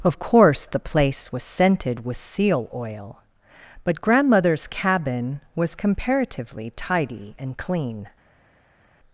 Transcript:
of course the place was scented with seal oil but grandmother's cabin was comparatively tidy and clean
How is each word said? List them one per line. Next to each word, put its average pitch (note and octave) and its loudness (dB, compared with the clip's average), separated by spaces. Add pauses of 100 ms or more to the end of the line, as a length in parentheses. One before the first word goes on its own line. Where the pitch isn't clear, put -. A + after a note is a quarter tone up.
of E3 2
course G3 6
the - -6
place - 0
was B2 -8
scented C3 0
with B2 -6
seal F#3 -2
oil G#2+ -12 (640)
but E3+ 0
grandmother's G#3+ 4
cabin C#3 -2 (120)
was E3 -2
comparatively G3+ -2
tidy A#2+ -4
and C3 -8
clean A#2+ -6 (1040)